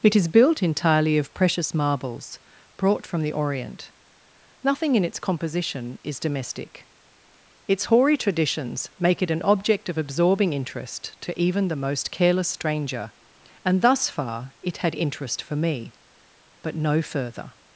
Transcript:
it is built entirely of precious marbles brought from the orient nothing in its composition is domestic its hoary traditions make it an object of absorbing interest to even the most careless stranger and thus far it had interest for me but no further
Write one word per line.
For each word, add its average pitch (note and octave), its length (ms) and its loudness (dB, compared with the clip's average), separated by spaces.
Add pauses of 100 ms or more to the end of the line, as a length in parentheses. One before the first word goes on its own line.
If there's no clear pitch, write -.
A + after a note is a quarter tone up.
it G#3+ 120 4
is F#3 120 4
built A#3+ 360 4
entirely D#3 560 2
of C#3+ 140 -4
precious F3 420 0
marbles C3+ 640 -2 (380)
brought G3 280 0
from E3 160 -2
the D3+ 120 -2
orient C#3+ 580 -4 (720)
nothing C#4 300 2
in G#3 100 4
its - 160 -4
composition D#3 840 -4
is D3 160 -6
domestic - 680 -6 (800)
its - 180 0
hoary C4 300 6
traditions D#3 840 -2
make F3 240 2
it E3 80 -2
an E3 100 0
object G3+ 480 2
of D#3 80 -2
absorbing E3+ 560 2
interest - 680 -8
to - 220 -6
even F3+ 260 2
the E3+ 80 -2
most C#3 360 -4
careless F3+ 380 2
stranger C#3 600 -4 (540)
and F#3 160 4
thus B3 260 4
far B2+ 540 -4
it F3 160 -6
had E3 160 0
interest D3 480 -4
for - 140 -6
me C#3+ 380 -2 (680)
but - 140 -6
no D#3 260 2
further - 520 -6 (220)